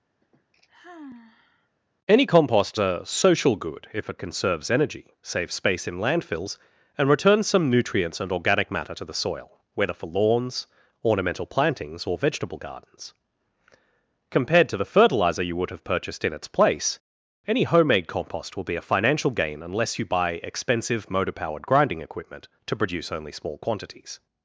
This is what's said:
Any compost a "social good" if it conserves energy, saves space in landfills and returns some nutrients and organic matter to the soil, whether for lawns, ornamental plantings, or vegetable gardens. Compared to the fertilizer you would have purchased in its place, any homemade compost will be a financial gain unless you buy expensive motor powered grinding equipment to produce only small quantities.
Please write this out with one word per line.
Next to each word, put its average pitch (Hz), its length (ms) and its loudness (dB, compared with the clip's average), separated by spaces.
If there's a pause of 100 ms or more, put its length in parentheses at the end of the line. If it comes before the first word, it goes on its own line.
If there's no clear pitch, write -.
(2000)
Any 240 180 8
compost 117 540 6
a 92 260 2
"social 156 520 4
good" - 360 -10
if 104 180 -6
it - 80 -12
conserves 87 520 -2
energy, 131 360 0 (160)
saves - 320 -6
space 92 340 -2
in 87 100 -6
landfills 104 600 -4 (380)
and 139 120 2
returns 196 380 4
some 151 240 2
nutrients 113 500 0
and 95 100 -4
organic 98 400 0
matter 85 240 -6
to 82 120 -10
the 80 100 -12
soil, - 460 -6 (160)
whether 87 180 0
for - 140 -10
lawns, 110 580 0 (380)
ornamental 92 420 0
plantings, 104 600 -2
or 90 120 -2
vegetable - 400 -4
gardens. - 560 -16 (1160)
Compared 151 400 2
to 101 80 -4
the 95 80 -2
fertilizer 95 560 4
you 87 140 -2
would 90 140 -2
have 85 140 -12
purchased - 400 -4
in 85 100 -2
its - 140 -12
place, - 500 2 (480)
any 220 180 0
homemade 131 440 4
compost - 480 -8
will 95 80 -6
be 87 120 -4
a 80 60 -4
financial 123 480 2
gain 80 320 -4
unless 98 380 -4
you 110 60 -2
buy 87 260 0 (100)
expensive - 680 -4
motor 95 220 0
powered 78 340 -8
grinding 123 360 2
equipment - 460 -12 (180)
to 123 100 -4
produce 90 360 -4
only 76 200 -8
small 76 260 -10
quantities. - 600 -10 (240)